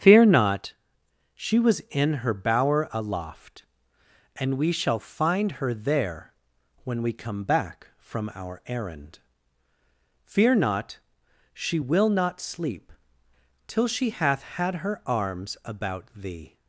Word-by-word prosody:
Fear 210 +4 +12
not, 105 - +4 0.6
she 225 - +1
was 235 -3 +4
in 145 -2 0
her 115 - +2
bower 130 +9 +2
aloft, 105 -7 -7 0.7
and 135 0 -2
we 155 +5 +2
shall 165 -9 +1
find 180 - -1
her 130 -7 -3
there 110 - -2 0.5
when 120 -2 -3
we 115 0 -1
come 105 -3 -7
back - - -1
from 105 -2 -7
our 90 -1 -11
errand; 85 -11 -8 1.1
fear 235 - +4
not! 105 - 0 0.6
she 165 - -2
will 165 +9 +3
not 180 -3 +1
sleep 150 - -6 0.7
till 230 +2 +1
she 245 -1 0
hath 140 -7 +1
had 180 +4 -3
her 200 +4 -4
arms 100 -5 -3
about 95 -4 -7
thee." 90 -6 -11
130 Hz, 125 wpm, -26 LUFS, -, 1.1 s, Fear